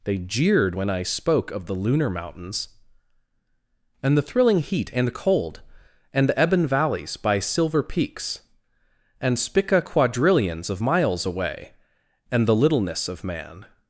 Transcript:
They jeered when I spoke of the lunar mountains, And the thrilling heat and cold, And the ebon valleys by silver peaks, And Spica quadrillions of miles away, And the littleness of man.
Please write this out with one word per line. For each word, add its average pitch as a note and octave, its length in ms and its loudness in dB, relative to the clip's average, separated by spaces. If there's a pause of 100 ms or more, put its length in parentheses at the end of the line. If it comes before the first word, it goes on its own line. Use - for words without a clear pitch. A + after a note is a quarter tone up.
They G2+ 140 -2
jeered G#2+ 580 0
when F#2+ 160 -2
I F#2 140 -2
spoke - 480 0
of F#2+ 140 -6
the G2 100 -4
lunar A#2+ 340 0
mountains, F2 600 -8 (1300)
And C#3 160 4
the C#3+ 60 2
thrilling A#3+ 360 4
heat D3 340 -2
and B2 200 0
cold, B2 480 0 (520)
And C3+ 160 2
the C3+ 140 2
ebon E3+ 240 2
valleys C3 500 -2
by G#2 220 2
silver D#3 440 0
peaks, - 580 -6 (800)
And B2+ 160 0
Spica G3 440 0
quadrillions A#2+ 920 2
of F#2+ 140 -2
miles B2 440 0
away, F2 480 -6 (560)
And A#2 180 2
the A2+ 80 6
littleness A#2 520 2
of F2+ 160 -10
man. E2+ 420 -10 (240)